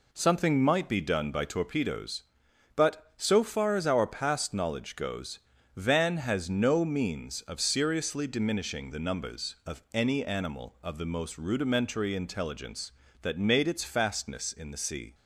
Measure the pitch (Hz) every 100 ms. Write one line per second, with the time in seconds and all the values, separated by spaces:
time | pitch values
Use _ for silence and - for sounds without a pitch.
0 | _ - 170 170 170 139 135 180 - 104
1 | 82 80 76 73 73 92 87 156 117 58
2 | 52 - _ _ _ _ _ - 156 -
3 | - _ - 202 226 214 214 202 160 127
4 | 107 - 143 147 - 101 85 69 - -
5 | 67 62 - - _ _ _ - 98 151
6 | 170 170 127 98 85 95 120 160 165 143
7 | 110 73 64 - - 87 - 131 151 160
8 | 147 143 143 123 107 110 - 76 67 73
9 | 85 92 65 58 - - - 80 _ 113
10 | 120 139 - 98 90 67 60 _ 85 78
11 | 85 85 80 - 82 127 135 123 120 110
12 | 101 98 90 - 82 67 62 57 - _
13 | - _ 90 80 104 127 147 165 - 120
14 | 107 - - 64 - - 76 71 - 73
15 | 57 _